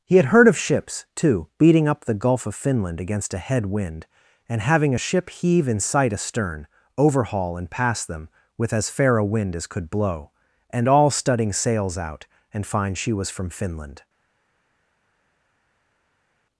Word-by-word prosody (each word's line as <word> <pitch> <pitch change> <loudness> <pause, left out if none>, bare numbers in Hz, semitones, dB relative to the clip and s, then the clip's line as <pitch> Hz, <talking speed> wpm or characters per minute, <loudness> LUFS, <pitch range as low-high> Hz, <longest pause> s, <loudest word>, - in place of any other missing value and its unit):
He 180 - +2
had 185 - +8
heard 235 +2 +8
of 215 - +7
ships, - - -2
too, 80 - +1
beating 160 -1 +7
up 150 0 -2
the 115 - -1
gulf 125 +4 0
of 105 -1 -7
Finland 105 -13 -2
against 100 +3 -5
a - - -4
head 115 +3 -3
wind, 95 -6 -6 0.4
and 115 -1 -3
having 150 +2 +3
a - - +1
ship 180 +8 -2
heave 175 -4 +1
in 110 -4 -1
sight 130 +1 +2
astern, 95 -8 -5 0.3
overhaul 105 - +1
and 90 0 -10
pass 120 -4 -1
them, 80 -1 -12 0.3
with 115 0 -2
as 105 -3 -1
fair 130 -4 +3
a 105 - +1
wind 100 -4 -3
as 85 - -6
could 80 - -9
blow, 95 -8 -4 0.4
and 120 +1 -1
all 145 +2 +7
studding 115 -4 0
sails 100 -3 -1
out, 80 -5 -9 0.3
and 105 -3 -6
find 100 -3 -3
she 115 - -2
was 95 -2 -4
from 90 -3 -8
Finland. 80 -5 -10
105 Hz, 170 wpm, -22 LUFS, 95-130 Hz, 0.4 s, had